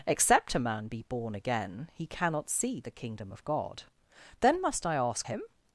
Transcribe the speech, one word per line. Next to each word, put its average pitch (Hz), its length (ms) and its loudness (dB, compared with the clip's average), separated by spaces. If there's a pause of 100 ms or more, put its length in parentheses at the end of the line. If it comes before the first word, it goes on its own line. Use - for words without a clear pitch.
'Except - 480 4
a 170 40 4
man 110 280 -2
be 113 160 -8
born 117 320 -4
again, 104 580 -4
he 165 140 -8
cannot 160 420 -2
see 240 300 0
the 120 100 -10
kingdom 110 420 -10
of 101 120 -16
God.'" 147 400 -4 (560)
"Then 320 220 6
must 311 240 -2
I 165 100 2
ask 123 320 0
him?" - 180 -6 (340)